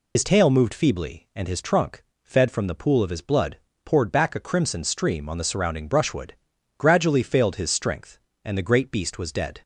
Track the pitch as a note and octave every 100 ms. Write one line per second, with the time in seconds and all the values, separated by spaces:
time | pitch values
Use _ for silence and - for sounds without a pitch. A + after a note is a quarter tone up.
0 | _ - - G3+ E3+ C3 A#2 - D#3 F2+
1 | D2 D#2+ _ - F2+ F2+ - F#3+ - -
2 | _ _ _ C3 B2+ - G2 D#2+ C#3+ C3+
3 | F#2+ E2+ - C#3 D2+ - _ _ - D#3
4 | G#2+ C#3 D#3+ - - F3+ D#3 F2 D2+ -
5 | E3 E2 D2 E2+ E2 G2 E2+ D#2+ D#2 D3
6 | - - C2 _ _ _ _ _ D3 F3+
7 | D#3+ C#3 - C3+ A2 F2+ F2 - A#2+ D#2
8 | - _ _ _ - G2 F2+ B2 C3 G#2
9 | E2+ - F2 - D#2 -